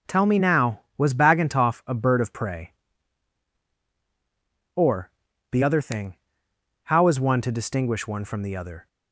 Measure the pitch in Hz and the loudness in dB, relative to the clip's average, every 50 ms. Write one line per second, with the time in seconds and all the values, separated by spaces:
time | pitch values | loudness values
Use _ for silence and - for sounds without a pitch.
0 | _ - - 185 202 208 208 202 190 185 170 147 127 120 110 - _ _ _ - | _ -2 0 2 2 4 2 2 2 2 4 2 2 0 -2 -6 _ _ _ 0
1 | 143 151 127 127 147 151 165 165 170 147 - 139 123 120 110 - _ - 127 117 | 0 0 2 4 4 4 6 4 2 0 0 2 0 0 0 -4 _ -8 -6 -2
2 | 107 131 127 120 117 104 - - 117 101 87 82 82 - _ _ _ _ _ _ | 2 2 2 2 0 -2 -4 -8 -8 -6 -6 -10 -12 -16 _ _ _ _ _ _
3 | _ _ _ _ _ _ _ _ _ _ _ _ _ _ _ _ _ _ _ _ | _ _ _ _ _ _ _ _ _ _ _ _ _ _ _ _ _ _ _ _
4 | _ _ _ _ _ _ _ _ _ _ _ _ _ _ _ 180 175 139 107 92 | _ _ _ _ _ _ _ _ _ _ _ _ _ _ _ 0 2 2 2 0
5 | 90 _ _ _ _ _ _ _ _ _ - 123 135 143 156 156 135 - 113 107 | -6 _ _ _ _ _ _ _ _ _ -2 0 2 2 0 0 -2 -4 -8 -8
6 | 101 95 92 _ _ _ _ _ _ _ _ _ _ _ _ _ _ - 156 165 | -8 -10 -12 _ _ _ _ _ _ _ _ _ _ _ _ _ _ -2 2 4
7 | 180 180 151 131 127 135 131 123 113 123 117 117 110 - - 135 131 120 113 101 | 4 4 2 2 0 0 0 0 0 -2 -4 -4 -6 -4 -4 -4 -2 -2 -4 -4
8 | - - 104 104 104 - - 104 101 101 95 92 87 87 82 82 - _ _ _ | -6 -8 -8 -8 -8 -8 -8 -8 -6 -6 -8 -8 -10 -10 -14 -16 -18 _ _ _
9 | _ _ | _ _